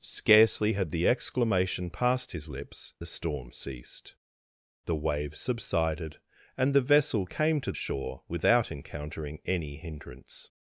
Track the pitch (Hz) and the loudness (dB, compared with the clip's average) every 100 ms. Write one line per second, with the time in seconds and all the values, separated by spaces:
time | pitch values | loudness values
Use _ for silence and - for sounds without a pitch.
0 | - - - 107 110 - 107 101 87 82 | 0 0 6 8 8 4 0 0 0 2
1 | 90 127 - - 117 95 92 - 90 - | 2 2 -2 0 2 2 2 -2 -4 0
2 | 123 127 - 80 76 67 71 - - _ | 0 0 -2 -8 -6 -8 -8 -10 -14 _
3 | 85 - 82 71 60 - 71 64 - - | -8 -2 -2 -2 -6 -6 -6 -8 -8 -10
4 | - _ _ _ _ _ _ _ - 78 | -12 _ _ _ _ _ _ _ -4 0
5 | 76 73 73 - - 117 - 87 80 78 | 0 0 -2 -2 -2 -2 0 2 2 0
6 | 80 - _ _ - - 131 135 131 147 | -6 -8 _ _ -18 -2 2 2 6 4
7 | - 110 92 - 156 156 104 82 - 69 | 4 -2 -2 0 0 2 -2 -4 -4 -2
8 | 65 65 _ 85 95 120 - 71 - 73 | -2 -6 _ 0 4 4 2 -8 -8 -6
9 | 76 80 76 73 - 90 76 73 82 76 | -6 -6 -6 -6 -2 -2 -2 -6 -6 -8
10 | - 64 - - - _ _ | -8 -14 -12 -12 -12 _ _